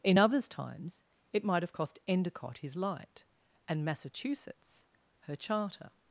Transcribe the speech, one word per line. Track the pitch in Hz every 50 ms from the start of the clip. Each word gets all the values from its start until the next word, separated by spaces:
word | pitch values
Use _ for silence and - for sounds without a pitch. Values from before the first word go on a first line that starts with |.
| -
In | 196 185
others | 196 208 220 262 285 -
times, | - - - 135 123 123 151 - 175 - - _ _ _ _ _ _
it | - 208 208
might | 208 180 175
have | 175 175
cost | - - 160 - - - _
Endicott | - 185 185 180 170 - - - - 120 -
his | - 139 131
light, | 180 185 202 175 - - _ _ - - _ _ _ _ _ _ _ _
and | - 160 156 151
Massachusetts | 160 151 - - 143 - - - 269 285 - - - - _ - - - - - _ _ _ _ _ _ _
her | - - 147
charter. | - - - 214 214 208 196 - - - - _ _ _ _